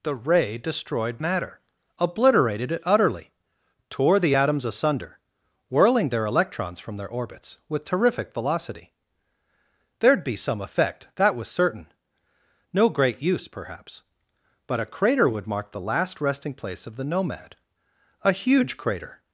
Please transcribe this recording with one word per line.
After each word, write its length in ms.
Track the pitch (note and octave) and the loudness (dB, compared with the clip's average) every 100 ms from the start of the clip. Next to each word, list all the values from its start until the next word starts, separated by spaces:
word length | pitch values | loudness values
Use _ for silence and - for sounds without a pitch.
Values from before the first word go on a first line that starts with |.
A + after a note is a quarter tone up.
The 120 | D#3 | -6
ray 420 | C3+ B2+ F3 A2+ A2+ | -6 2 2 2 -4
destroyed 640 | A#2+ - - C3 A2+ A#2 | -6 -8 -6 -4 -4 -4
matter. 420 | D#3 F#3 B2 - _ _ _ _ | -4 -4 -4 -12 _ _ _ _
Obliterated 720 | F3 F#3+ C4 A3+ B2 G#2 C3 | -2 4 4 6 2 0 -2
it 120 | D#3+ | -4
utterly. 480 | F3 G#3 F#3 F2+ - _ _ _ _ _ _ | 2 4 4 0 -12 _ _ _ _ _ _
Tore 320 | - C#3 G3 | 0 4 4
the 160 | E3+ | 4
atoms 300 | C3+ C#3 D3 | 4 2 0
asunder, 540 | A#2+ - D#3 C#3+ - - _ _ _ _ _ | -2 0 0 0 -6 -18 _ _ _ _ _
whirling 400 | C3 G#3 B3+ D#3 | 4 6 4 0
their 160 | A#2 | 0
electrons 540 | G#2+ C3 F#3+ - F2+ F2 | 2 0 0 -4 -8 -8
from 180 | - G2+ | -12 -10
their 120 | G2 | -8
orbits 480 | A#2+ A#2+ - - - _ | -6 -8 -10 -18 -20 _
with 180 | D3+ | -6
terrific 480 | - F#3 A#3 - G2+ | -2 2 2 2 -6
velocity. 600 | - B2 E3 - - F#2 _ _ _ _ _ _ _ _ _ _ _ | -4 -2 -2 -4 -10 -18 _ _ _ _ _ _ _ _ _ _ _
There'd 240 | A#3 B3 | 4 4
be 120 | C#3 | 0
some 260 | G2+ - G#2+ | -4 -4 -4
effect, 460 | F#2+ - A2 - - | -4 0 0 -2 -20
that 200 | - G3 | 0 0
was 140 | B2 G#2+ | 0 -6
certain! 380 | - F3 A2 E2 _ _ _ _ _ _ _ _ | 0 0 -2 -18 _ _ _ _ _ _ _ _
No 160 | F#3 A3 | 0 2
great 320 | C#3+ C3 A2 | 2 0 0
use 260 | D#3 E3 - | -2 -2 -6
perhaps. 560 | - E2+ E2+ - - _ _ _ _ _ _ _ | -14 -14 -16 -18 -20 _ _ _ _ _ _ _
But 140 | A#2+ | -4
a 40 | |
crater 440 | A2 - G#3 C#4 D#3 | -4 0 0 4 2
would 180 | A2 G2 | 0 -4
mark 240 | G#2 G#2 | -6 -6
the 80 | G2+ | -8
last 400 | F#2+ C3 - - | -2 -2 -2 -2
resting 360 | C#3+ C3+ D3+ | -4 -4 -8
place 300 | C3+ G#2 F2+ | -8 -10 -10
of 120 | - A2+ | -12 -8
the 80 | |
Nomad; 500 | C3+ F3+ F#3 F2 - - _ _ _ _ _ _ | -4 -2 -4 -6 -12 -20 _ _ _ _ _ _
a 120 | G3 | -2
huge 420 | F#3 B3 C4+ B3 | 0 2 2 2
crater. 460 | - A#2+ F#2 - - _ | -2 -4 -4 -8 -18 _